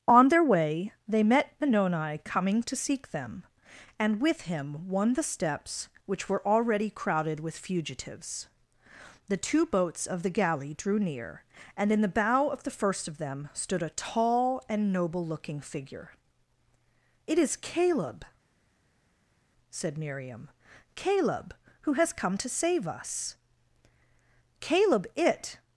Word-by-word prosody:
On 245 +3 +11
their 335 +2 +7
way 175 - +2 0.2
they 215 +1 +3
met 275 +7 +4
Benoni 180 - +2
coming 195 +6 +1
to 265 - -5
seek 270 +1 -2
them, - - -8 0.6
and 215 +1 +1
with 320 +1 +2
him 160 +1 -7
won 205 +6 +2
the 325 - 0
steps - - -3 0.2
which 195 -1 -4
were 195 0 -1
already 215 0 +3
crowded 155 -5 -1
with 160 0 -7
fugitives. 160 -9 -6 0.8
The 200 -1 0
two 310 - +2
boats 180 - 0
of 185 -2 -5
the 200 - 0
galley 165 -7 0
drew 200 +6 -1
near 145 - -5 0.3
and 205 +1 +2
in 215 0 +4
the 210 - +3
bow 240 +9 +3
of 280 -2 -7
the 280 - -5
first 200 -7 -1
of 165 -4 -11
them 145 -1 -7
stood 185 -3 -2
a 160 - -4
tall 240 +6 +1
and 210 -2 0
noble 175 -1 -1
looking 155 -1 -7
figure. 140 0 -11 1.1
"It 315 - 0
is 315 -7 +4
Caleb," 350 +1 0 1.4
said 160 -5 -5
Miriam, 140 -1 -9 0.5
"Caleb 385 +1 0 0.3
who 305 - +1
has 335 +2 +3
come 190 -2 -2
to 255 - -3
save 335 +6 +1
us." - - -5 1.2
Caleb 340 - +4
it 315 +1 +1
200 Hz, 140 wpm, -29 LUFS, 165-255 Hz, 1.4 s, On